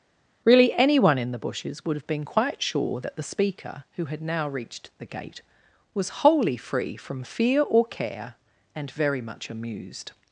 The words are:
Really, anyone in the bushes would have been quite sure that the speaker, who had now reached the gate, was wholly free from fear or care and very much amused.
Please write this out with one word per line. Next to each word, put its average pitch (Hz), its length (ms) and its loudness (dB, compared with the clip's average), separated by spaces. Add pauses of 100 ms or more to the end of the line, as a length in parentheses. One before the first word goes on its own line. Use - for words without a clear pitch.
(440)
Really, 247 300 8
anyone 247 440 4
in 123 140 -2
the 123 60 -6
bushes 139 480 -6
would 156 100 -2
have 143 100 -8
been 151 200 -4
quite - 360 -2
sure 123 380 -2
that - 160 -8
the 151 60 -8
speaker, - 600 -4 (120)
who 170 100 -4
had 151 160 -8
now 160 280 -4
reached 131 500 -10
the 117 80 -12
gate, - 360 -12 (520)
was - 260 -6
wholly 277 360 6
free 107 400 -4
from 131 260 -10
fear 247 400 2
or 233 220 4
care 117 500 -8 (400)
and 143 160 -6
very 143 300 0
much 113 300 -10
amused. 113 600 -10 (200)